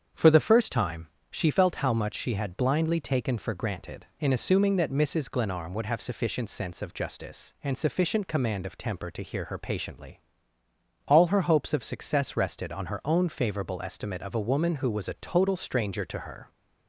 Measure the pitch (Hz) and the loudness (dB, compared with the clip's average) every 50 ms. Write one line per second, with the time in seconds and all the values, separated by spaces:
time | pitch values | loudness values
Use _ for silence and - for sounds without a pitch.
0 | _ _ _ - - 160 143 151 - - 220 240 - - - 123 98 82 85 82 | _ _ _ 6 6 8 8 8 6 8 6 6 6 4 2 2 2 2 -2 -6
1 | 82 _ _ _ _ _ - - - 156 - - 185 185 - - - 135 117 113 | -10 _ _ _ _ _ -4 0 0 2 4 4 4 4 2 0 0 2 2 2
2 | 107 104 - - - 131 107 98 110 95 90 - 123 127 143 156 165 160 170 165 | 0 -2 -2 -4 -2 -2 -2 -2 -2 -4 -2 0 0 2 2 2 0 0 0 -2
3 | - - 139 131 - - 123 113 - - 101 90 - 107 98 87 - - 71 - | 0 0 -2 0 0 0 -2 -2 -2 -4 -4 -2 -2 -2 -2 -4 -8 -10 -12 -12
4 | - _ _ _ 151 139 135 127 - - 185 196 202 202 196 185 160 - 135 139 | -14 _ _ _ 0 2 2 2 4 4 4 4 4 4 2 2 0 0 2 0
5 | 151 143 - 165 135 - - 131 113 98 92 87 82 85 92 107 107 104 123 - | 0 2 0 -2 -2 -2 -2 -2 0 0 -2 -4 -6 -6 -6 -6 -4 -4 -4 -4
6 | - - 113 - 117 110 - - 117 104 - - 95 90 85 - 104 90 - - | -4 -6 -4 -2 -2 -2 -2 -4 -4 -4 -4 -4 -6 -6 -4 -8 -8 -8 -4 -6
7 | 90 82 - - 80 - - - - - _ _ - 143 131 - - 143 - - | -4 -4 -4 -8 -8 -8 -8 -8 -8 -10 _ _ -4 -4 -2 0 0 0 2 0
8 | 180 - - 214 196 - - 147 123 113 107 98 90 95 - - - 120 98 - | 0 0 0 -2 -2 -2 -2 0 0 0 -2 -2 -4 -6 -8 -6 -6 -4 -4 -4
9 | - 87 - - 98 - - 98 85 - 98 92 - - 110 90 - - 71 64 | -6 -8 -6 -8 -8 -6 -4 -6 -4 -4 -6 -8 -4 -4 -4 -4 -4 -8 -10 -12
10 | - - - _ _ _ _ _ _ _ _ _ _ _ _ _ _ _ _ _ | -14 -16 -16 _ _ _ _ _ _ _ _ _ _ _ _ _ _ _ _ _
11 | _ - 143 160 180 160 190 202 151 - 160 147 - - - 139 - - 123 - | _ 6 6 6 6 6 2 2 4 4 4 2 4 0 -4 -2 -2 -4 -4 -2
12 | - - - 143 139 - - 120 98 90 - - 92 78 78 92 95 85 104 - | -2 0 0 0 0 0 0 0 0 0 0 -6 -6 -6 -4 -6 -4 -4 -6 -4
13 | - 143 160 180 180 165 - - 131 110 92 101 95 87 92 87 92 92 - - | 0 0 2 2 2 0 0 0 -2 0 0 -2 -2 -2 -4 -4 -4 -6 -4 -4
14 | - 104 95 87 - 98 92 113 104 110 131 147 165 170 170 135 139 123 104 107 | -4 -4 -4 -4 -6 -4 -4 -2 0 2 0 2 2 0 0 0 -2 -2 -2 -2
15 | 92 - - _ - - - 175 190 196 190 - - - - 123 107 98 98 107 | -4 -4 -8 _ -10 0 2 2 2 2 0 -2 -4 -2 0 0 0 0 -2 -4
16 | 92 - - 92 - 80 65 - - - _ _ _ _ _ _ _ | -4 -4 -6 -8 -8 -10 -12 -14 -16 -20 _ _ _ _ _ _ _